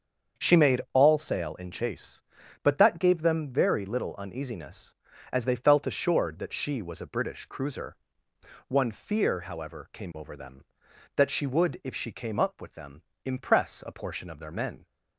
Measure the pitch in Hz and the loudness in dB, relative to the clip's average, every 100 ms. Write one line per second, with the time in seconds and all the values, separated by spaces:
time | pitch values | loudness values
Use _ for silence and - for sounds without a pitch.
0 | _ _ _ _ - 175 147 123 - 131 | _ _ _ _ 4 6 6 2 0 6
1 | 147 156 - 98 80 78 92 - 117 85 | 6 4 0 -2 -2 -6 -10 -4 -4 -4
2 | - - _ _ - - 143 139 196 185 | -12 -16 _ _ -20 0 0 6 4 6
3 | 185 175 165 160 147 123 190 131 95 117 | 2 4 2 0 0 0 2 0 0 -2
4 | 92 80 98 123 131 98 76 - - _ | -2 -6 -8 -6 -6 -6 -10 -12 -16 _
5 | _ - - 131 117 123 156 151 135 - | _ -20 -4 -2 0 2 6 6 4 0
6 | - 160 87 80 98 - - 139 85 82 | 2 2 0 -4 -6 -4 -2 -4 -4 -8
7 | 78 117 104 76 - - 139 123 69 - | -6 -4 -4 -6 -12 -6 -4 -4 -10 -12
8 | _ _ _ _ - - _ 131 123 101 | _ _ _ _ -20 -20 _ 2 2 -4
9 | - 214 165 90 90 85 78 80 71 - | -4 0 2 0 -4 -8 -8 -10 -14 -10
10 | 92 78 76 73 67 67 _ _ _ - | -10 -8 -10 -12 -14 -16 _ _ _ -20
11 | - - 143 - 139 135 175 135 131 - | -6 2 2 2 0 2 0 -2 -8 -6
12 | 117 - 117 104 190 _ 87 - 71 73 | -8 -6 -4 -2 -2 _ -16 -12 -14 -16
13 | _ _ 131 131 - 196 90 - - - | _ _ -8 -6 2 2 2 -8 -10 -8
14 | 95 - 87 78 78 87 123 73 _ _ | -8 -6 -10 -10 -8 -6 -6 -8 _ _
15 | _ | _